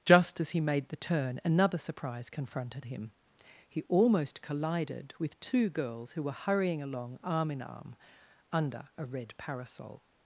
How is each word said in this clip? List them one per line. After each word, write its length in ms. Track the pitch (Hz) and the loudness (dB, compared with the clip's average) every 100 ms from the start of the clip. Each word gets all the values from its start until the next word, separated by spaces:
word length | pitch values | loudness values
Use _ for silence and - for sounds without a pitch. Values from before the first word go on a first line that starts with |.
Just 340 | - 175 175 - | 10 8 8 -2
as 120 | 160 | -2
he 80 | 170 | 0
made 300 | 151 143 139 | 2 0 -2
the 60 | |
turn 440 | - - 165 131 123 | -10 0 0 0 -2
another 320 | 170 160 190 170 | 4 4 4 2
surprise 520 | - - 139 120 120 | -6 -6 -6 -8 -8
confronted 560 | - 135 131 123 123 | -6 -4 -4 -6 -8
him. 260 | 120 123 107 _ _ - - - _ | -8 -8 -8 _ _ -20 -20 -20 _
He 140 | 160 | -6
almost 580 | - 180 240 202 143 - | 2 6 6 6 2 -6
collided 720 | - 147 156 170 147 123 139 - | -6 -2 0 -2 -4 -6 -12 -6
with 200 | 156 - | -6 -6
two 300 | - 254 220 | -2 2 2
girls 440 | 156 127 117 120 | 0 -4 -6 -8
who 100 | 165 | -4
were 80 | 143 | -4
hurrying 500 | - - 196 185 160 | -4 0 2 2 -2
along 380 | 139 131 123 127 | -4 -6 -8 -8
arm 280 | - 160 156 | -2 0 0
in 100 | 139 | -2
arm, 340 | - 120 - 120 - - - _ _ | -8 -10 -12 -16 -20 -20 -20 _ _
under 380 | 165 147 120 139 - | 0 0 -4 -12 -12
a 80 | |
red 280 | 135 131 113 - | -8 -8 -10 -12
parasol. 680 | - 127 127 - 113 - _ _ | -8 -8 -8 -12 -12 -14 _ _